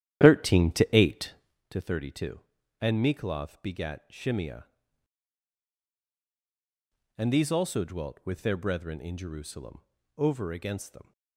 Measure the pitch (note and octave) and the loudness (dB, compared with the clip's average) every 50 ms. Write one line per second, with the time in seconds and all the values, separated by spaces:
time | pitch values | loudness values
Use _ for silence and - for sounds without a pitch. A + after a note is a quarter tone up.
0 | _ _ _ _ C3+ D3+ D#3 - - - G#2 F2+ E2+ E2 - - - - - A2 | _ _ _ _ 8 8 8 8 2 4 4 4 4 4 4 2 2 6 8 6
1 | G2 D2 - - - - - _ _ _ _ _ _ _ - F#2+ - - F2+ D#2+ | 6 6 2 -8 -14 -14 -14 _ _ _ _ _ _ _ -10 -8 -6 -4 -6 -6
2 | C#2+ C#2 - - F#2+ C#2 - - _ _ _ _ _ _ _ _ A2 A2+ A2+ A2 | -6 -10 -10 -8 -10 -10 -10 -14 _ _ _ _ _ _ _ _ -2 -2 0 2
3 | A2+ C#3+ D3 - - F#2+ D#2+ D2 D2 - - _ - G2+ F2+ - E2+ D2+ D2 - | 0 0 0 -2 -6 -6 -4 -4 -6 -10 -12 _ -8 -8 -6 -6 -6 -8 -8 -10
4 | _ _ - - - C3 A#2+ G#2 E2+ C#2+ A1+ A#1+ - _ _ _ _ _ _ _ | _ _ -20 -8 -6 -4 -4 -2 -4 -6 -10 -14 -18 _ _ _ _ _ _ _
5 | _ _ _ _ _ _ _ _ _ _ _ _ _ _ _ _ _ _ _ _ | _ _ _ _ _ _ _ _ _ _ _ _ _ _ _ _ _ _ _ _
6 | _ _ _ _ _ _ _ _ _ _ _ _ _ _ _ _ _ _ _ _ | _ _ _ _ _ _ _ _ _ _ _ _ _ _ _ _ _ _ _ _
7 | _ _ _ - A2 A#2+ B2+ D3+ D#3+ D3 E3 E3 F#3 - - A2+ F2+ D#2+ F2+ F2 | _ _ _ -2 0 2 2 2 2 2 0 -2 -2 -2 -2 -4 -4 -4 -6 -8
8 | D2+ C#2 - - _ F#2 F#2 - - A2+ G2+ F2 F2 G2+ F2+ E2+ E2 E2 D#2 C#2+ | -8 -8 -10 -10 _ -8 -8 -2 -2 -2 -2 0 -2 -2 -2 -2 -4 -8 -10 -8
9 | C2 E2+ F2+ F2 F#2 E2+ D#2 D2+ D2 - - - C2 A1+ A#1 - _ _ _ _ | -8 -8 -8 -8 -8 -10 -10 -10 -12 -12 -14 -14 -14 -14 -18 -20 _ _ _ _
10 | _ _ _ - D3 D#3 C#3+ B2+ G2+ E2+ E2 F2 - G2+ G2+ F#2+ - - _ - | _ _ _ -2 -2 -2 0 -2 -6 -8 -8 -6 -6 -6 -6 -6 -10 -14 _ -20
11 | - _ _ _ _ _ _ | -20 _ _ _ _ _ _